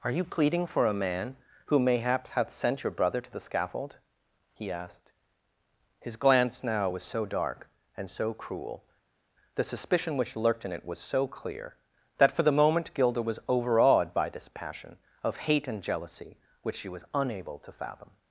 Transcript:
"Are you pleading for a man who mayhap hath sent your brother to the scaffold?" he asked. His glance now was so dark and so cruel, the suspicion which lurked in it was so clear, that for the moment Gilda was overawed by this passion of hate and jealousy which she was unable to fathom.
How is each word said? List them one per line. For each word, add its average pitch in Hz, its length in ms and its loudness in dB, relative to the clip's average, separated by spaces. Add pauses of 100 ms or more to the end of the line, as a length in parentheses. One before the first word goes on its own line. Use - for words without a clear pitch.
"Are 123 80 -2
you 160 120 0
pleading 170 420 2
for 135 220 2
a 104 80 2
man 98 400 -2 (320)
who 147 100 4
mayhap 123 520 2
hath 117 200 0
sent 131 340 -2
your 110 60 -2
brother 95 320 0
to - 100 -20
the 107 80 -8
scaffold?" 98 580 -6 (540)
he 101 200 -8
asked. 87 400 -10 (880)
His 113 160 -8
glance 127 480 4
now 107 260 0
was 90 160 -4
so 113 220 -4
dark 87 420 -4 (300)
and 95 120 -6
so 113 220 -4
cruel, 73 500 -8 (720)
the 127 80 -2
suspicion 160 520 -2
which 127 220 -2
lurked 113 260 2
in 92 100 -4
it 82 120 -8
was 85 140 -6
so 135 280 0
clear, 67 500 -10 (420)
that 135 120 10
for - 120 -2
the 143 160 4
moment 160 340 4
Gilda 123 300 2
was 110 160 -2 (100)
overawed 120 640 4
by 80 160 0
this - 180 -10
passion - 520 -12 (240)
of 113 140 -2
hate 151 300 0
and 107 160 -6
jealousy 85 540 -6 (240)
which - 160 -4
she - 120 -8
was 90 160 -10 (100)
unable 101 420 -4
to - 160 -16
fathom. - 380 -12 (200)